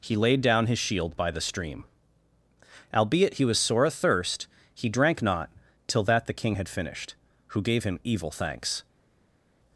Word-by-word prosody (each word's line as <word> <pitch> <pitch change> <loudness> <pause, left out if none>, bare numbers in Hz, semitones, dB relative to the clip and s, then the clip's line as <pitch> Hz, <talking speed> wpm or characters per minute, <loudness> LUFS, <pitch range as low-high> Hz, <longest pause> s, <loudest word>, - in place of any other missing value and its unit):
He 115 - -3
laid 120 +5 +4
down 115 -3 +4
his 115 0 0
shield 85 -6 -2
by 85 +1 -1
the 80 -1 -6
stream. - - -5 1.1
Albeit 155 - +3
he 135 - +2
was 115 -3 +3
sore - - +4
athirst, - - +1 0.3
he 120 - -3
drank 140 +9 +3
not 95 -8 -1 0.4
till 110 - +2
that 115 +2 +3
the - - -4
king 110 -3 -2
had 95 -3 -5
finished, - - -7 0.3
who 105 - -3
gave 115 0 +1
him 95 -4 -3
evil 100 -10 -2
thanks. - - -4
110 Hz, 165 wpm, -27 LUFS, 95-120 Hz, 1.1 s, laid